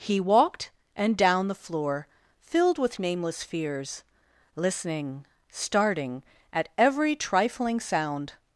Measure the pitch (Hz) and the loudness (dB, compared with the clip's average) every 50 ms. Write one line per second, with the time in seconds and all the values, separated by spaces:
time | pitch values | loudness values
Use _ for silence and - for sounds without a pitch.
0 | - - 202 196 185 185 208 233 294 359 - - - - _ _ _ _ _ - | -2 0 -2 0 2 4 6 6 6 4 0 -10 -16 -16 _ _ _ _ _ -2
1 | 202 220 220 196 202 180 180 185 190 196 196 - - - 170 156 151 143 143 143 | 0 0 2 4 4 4 4 2 0 -2 -4 -8 -10 -6 -4 -2 -2 -2 -4 -4
2 | 147 _ _ _ _ _ _ _ _ _ - 339 349 359 339 - 262 240 - - | -6 _ _ _ _ _ _ _ _ _ 2 4 4 4 4 2 0 -2 0 -2
3 | 185 175 175 180 170 165 165 - - - - 165 156 147 143 135 135 - - - | -2 -2 -2 -2 -2 -4 -4 -6 -10 -6 -6 -4 -4 -2 -4 -6 -6 -10 -12 -16
4 | _ _ _ _ _ _ _ _ _ _ _ 156 175 185 185 - - 175 160 151 | _ _ _ _ _ _ _ _ _ _ _ -2 -2 -2 -2 -2 -4 -4 -4 -4
5 | 147 139 131 139 139 _ _ _ _ _ - - - - - 202 208 214 190 156 | -4 -6 -10 -12 -14 _ _ _ _ _ -12 -10 -8 0 2 2 2 2 0 -2
6 | 139 127 123 131 _ _ _ _ _ _ - 165 160 - _ - 226 277 269 285 | -4 -6 -6 -10 _ _ _ _ _ _ -4 -4 -4 -2 _ 4 4 4 4 2
7 | 302 302 302 294 - - - 185 208 240 - - 247 233 233 233 - - 185 160 | 0 0 -2 -4 -4 0 2 2 2 2 -2 -4 -4 -2 -2 -4 -4 -2 -2 -2
8 | 156 151 143 143 147 143 - _ _ _ _ | -2 -2 -4 -6 -6 -8 -12 _ _ _ _